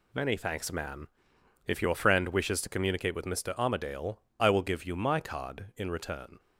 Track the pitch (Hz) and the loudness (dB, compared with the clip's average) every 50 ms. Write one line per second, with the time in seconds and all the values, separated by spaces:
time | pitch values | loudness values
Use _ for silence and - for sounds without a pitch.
0 | _ _ _ 127 139 139 113 92 - 90 80 78 - - 90 82 73 69 69 71 | _ _ _ -2 0 0 0 0 -2 -4 -4 -4 -6 -4 -4 -4 -4 -4 -8 -10
1 | 73 - _ _ _ _ _ _ _ _ _ _ _ - 90 - - 87 82 - | -12 -14 _ _ _ _ _ _ _ _ _ _ _ -4 -2 2 2 2 2 4
2 | - 107 95 92 90 90 85 98 - - 98 - - - - 95 95 95 92 90 | 6 6 6 6 4 4 2 0 2 2 -2 -2 -2 -2 -2 0 2 2 0 0
3 | - 90 85 82 - 82 90 - - 95 90 - 120 127 113 80 76 71 69 67 | -2 -2 -4 -2 -4 -4 -4 -4 -4 -4 -2 0 0 0 0 -2 -2 -6 -6 -4
4 | 76 98 107 _ _ _ _ - 113 107 98 98 92 98 90 82 - 90 87 90 | -6 -6 -6 _ _ _ _ 4 6 6 6 6 4 2 -2 -2 -2 -4 -4 -2
5 | 104 135 156 156 - - 82 71 64 65 67 - 101 101 _ - 101 90 85 82 | 0 0 0 -2 -2 -6 -8 -8 -8 -8 -10 -12 -14 -14 _ -8 -6 -4 -4 -6
6 | - - 85 69 64 62 60 - _ _ _ | -6 -6 -8 -8 -8 -14 -18 -20 _ _ _